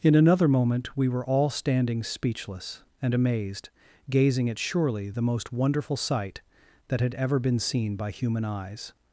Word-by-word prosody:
In 155 Hz, -2 st, +7 dB
another 165 Hz, +3 st, +7 dB
moment 125 Hz, -1 st, +1 dB
we 135 Hz, -1 st, +2 dB
were 125 Hz, 0 st, -1 dB
all 135 Hz, +3 st, +2 dB
standing 125 Hz, -4 st, 0 dB
speechless 110 Hz, -5 st, -6 dB, 0.2 s
and 125 Hz, -1 st, +1 dB
amazed, 115 Hz, -6 st, -1 dB, 0.4 s
gazing 135 Hz, -2 st, +3 dB
at 115 Hz, -, -6 dB
surely 120 Hz, -, -1 dB
the 115 Hz, +4 st, -6 dB
most 120 Hz, -2 st, -1 dB
wonderful 140 Hz, +3 st, 0 dB
sight 105 Hz, -12 st, -3 dB, 0.5 s
that 125 Hz, -2 st, -2 dB
had 125 Hz, 0 st, 0 dB
ever 135 Hz, +1 st, 0 dB
been 125 Hz, -2 st, +1 dB
seen 110 Hz, -2 st, -1 dB
by 105 Hz, 0 st, -5 dB
human 115 Hz, +1 st, -2 dB
eyes. 100 Hz, 0 st, -8 dB
125 Hz, 165 wpm, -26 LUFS, 110-135 Hz, 0.5 s, In